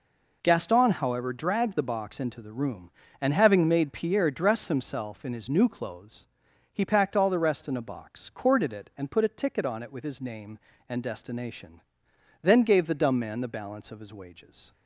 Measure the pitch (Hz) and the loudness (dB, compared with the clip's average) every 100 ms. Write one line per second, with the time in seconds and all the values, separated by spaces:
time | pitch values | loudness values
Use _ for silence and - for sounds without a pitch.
0 | _ _ _ _ 170 170 - 233 247 165 | _ _ _ _ 2 2 4 4 4 2
1 | 131 123 123 127 165 214 233 180 127 113 | 0 -2 -4 -4 -2 0 0 -2 -2 -4
2 | 107 - 127 117 107 113 143 101 87 _ | -6 -6 -6 -6 -12 -4 -4 -4 -14 _
3 | - _ 139 151 220 190 160 170 151 - | -20 _ -2 6 6 6 4 4 2 -2
4 | 165 202 165 131 190 220 - 139 - 131 | -2 0 0 2 0 0 0 -2 -2 -8
5 | 107 101 131 120 104 156 240 - 107 90 | -8 -10 -8 -8 -2 2 2 0 -10 -10
6 | 104 - - _ _ _ _ - 196 208 | -18 -20 -20 _ _ _ _ -6 0 2
7 | 190 208 196 180 160 143 - 127 113 87 | 2 2 2 2 0 -2 -4 -6 -6 -14
8 | - - - - 254 262 143 104 - - | -14 -20 -18 0 2 4 2 -6 -14 -10
9 | 139 220 214 - 277 - 147 110 120 135 | -2 0 0 0 -4 -2 -4 -6 -10 -8
10 | 147 135 127 110 104 107 _ _ _ 123 | -8 -8 -8 -10 -12 -16 _ _ _ -6
11 | 120 107 - 120 120 - 85 82 _ _ | -4 -8 -8 -6 -8 -10 -18 -20 _ _
12 | _ _ _ _ 170 240 226 190 160 151 | _ _ _ _ 6 6 8 4 4 2
13 | 147 127 110 110 123 113 101 104 - 107 | 4 2 0 -4 -6 -6 -8 -12 -12 -14
14 | 104 104 90 85 - - - _ | -14 -14 -16 -18 -20 -18 -18 _